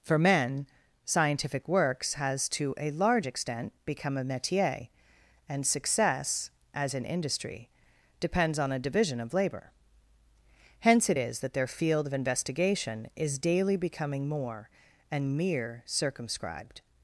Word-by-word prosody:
For 160 - +3
men 140 -6 +4 0.4
scientific 145 -4 +1
works 165 -8 +2
has 135 -2 0
to 140 -3 -1
a 150 +1 -3
large 210 - +3
extent 125 -2 -5
become 145 -2 -4
a 130 - -2
métier, 130 +2 -1 0.6
and 140 -1 -5
success, - - +3 0.3
as 140 -1 -1
in 130 -3 -4
industry, 165 -2 -4 0.5
depends 165 -2 +1
on 135 -2 0
a 130 - -1
division 140 - +1
of 115 - -9
labor. 190 -1 -1 1.1
Hence 230 0 +7
it - - +3
is 120 -3 -2
that 135 -1 -5
their 130 -1 0
field 155 +2 0
of 140 - -7
investigation 135 - 0
is 145 -3 -1
daily 190 +6 +2
becoming 150 -6 -4
more 120 -7 -5 0.4
and 140 -1 -1
mere 120 -9 -2
circumscribed. 120 -7 -4
140 Hz, 135 wpm, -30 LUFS, 130-170 Hz, 1.1 s, Hence